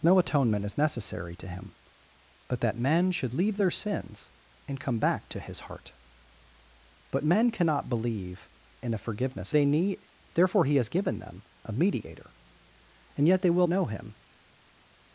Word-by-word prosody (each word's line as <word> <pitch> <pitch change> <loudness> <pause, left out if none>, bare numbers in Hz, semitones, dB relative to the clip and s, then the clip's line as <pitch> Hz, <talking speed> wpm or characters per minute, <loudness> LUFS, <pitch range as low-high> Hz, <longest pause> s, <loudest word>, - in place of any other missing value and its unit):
No 180 +4 +6
atonement 130 - +2
is 105 - -5
necessary 115 - 0
to 95 - -7
him 90 +1 -10 0.7
but 125 - -2
that 115 -2 0
men 165 +9 +3
should 130 -9 -2
leave 195 +8 +1
their 195 -3 +2
sins 105 - -1 0.3
and 140 - -4
come 130 -4 -2
back - - 0
to - - -4
his - - -4
heart. - - -13 1.2
But - - -1
men 210 +10 +4
cannot 170 -10 0
believe 110 -6 -4 0.3
in 120 - -2
the 110 - -1
forgiveness 125 +8 -4
they 150 -2 +4
need, 165 +7 +1 0.3
therefore 185 +2 +4
he 145 +2 +2
has 125 -6 +2
given - - -1
them - - -14 0.2
a - - -7
mediator. 110 - -2 0.8
And 145 +4 +3
yet 185 +1 +4
they 180 - +5
will 180 +1 +4
know 185 +2 +2
him. 110 -3 -8
140 Hz, 160 wpm, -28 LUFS, 110-180 Hz, 1.2 s, No